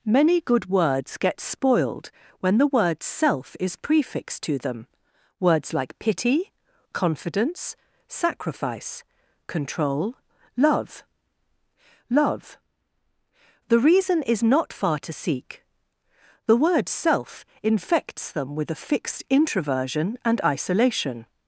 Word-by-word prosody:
Many 300 +10 +5
good 240 -6 +2
words 160 -8 +1
get - - -1
spoiled 265 -2 0 0.3
when 185 +3 +3
the 275 - +6
word 215 - +1
self 225 - 0
is 185 -1 -2
prefixed 305 -2 -1
to 150 -3 -1
them: 120 -2 -6 0.5
Words 165 -5 +2
like 130 - -2
pity, 245 - 0 0.4
confidence, 195 - -2 0.3
sacrifice, 340 0 -4 0.5
control, 150 - -2 0.4
love 300 +4 +2 1.1
love. 290 +4 +1 1.1
The 235 -1 +6
reason 345 +4 +4
is 235 -3 0
not 270 +8 +3
far 170 -6 0
to - - -8
seek. 150 -5 -5 0.9
The 225 - +8
word 325 +8 +3
self - - -1 0.2
infects 220 - 0
them 145 -3 -5
with 155 -1 -3
a 170 - -2
fixed - - -6
introversion 165 - +1
and 230 0 +2
isolation. 145 - +1
215 Hz, 110 wpm, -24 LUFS, -, 1.1 s, The